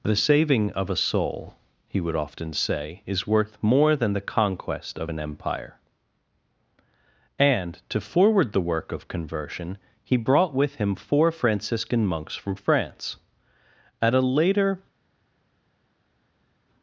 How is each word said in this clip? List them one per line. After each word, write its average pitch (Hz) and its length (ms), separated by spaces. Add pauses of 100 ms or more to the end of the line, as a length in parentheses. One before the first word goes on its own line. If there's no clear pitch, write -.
"The 107 120
saving 147 560
of 92 180
a 95 60
soul," - 640 (300)
he 95 140
would 82 140
often 78 380
say, 78 520
"is 98 220
worth 107 340
more 143 340
than 117 180
the 98 140
conquest 92 720
of 85 140
an 78 100
empire;" 76 580 (1600)
and 104 520
to 110 100
forward 180 540
the 95 100
work 82 300
of - 160
conversion, 82 680 (240)
he - 140
brought 135 400
with 139 200
him 101 200
four 156 380
Franciscan 110 760
monks 82 280
from 98 200
France. 104 640 (840)
At 117 140
a 131 60
later 185 600 (2000)